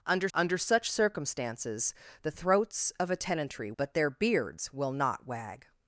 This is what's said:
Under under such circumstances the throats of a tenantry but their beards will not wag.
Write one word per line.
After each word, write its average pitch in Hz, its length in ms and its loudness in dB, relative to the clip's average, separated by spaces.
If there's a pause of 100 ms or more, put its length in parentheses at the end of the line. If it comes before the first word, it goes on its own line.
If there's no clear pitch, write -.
Under 185 280 2
under 175 260 2
such 226 320 2
circumstances 123 1040 -2 (280)
the 156 100 -2
throats 190 680 2
of 180 120 0
a 180 40 2
tenantry 147 600 -4
but 139 180 -2
their 151 160 4
beards 135 640 0
will 135 200 -2
not 135 340 0
wag. 113 400 -10 (200)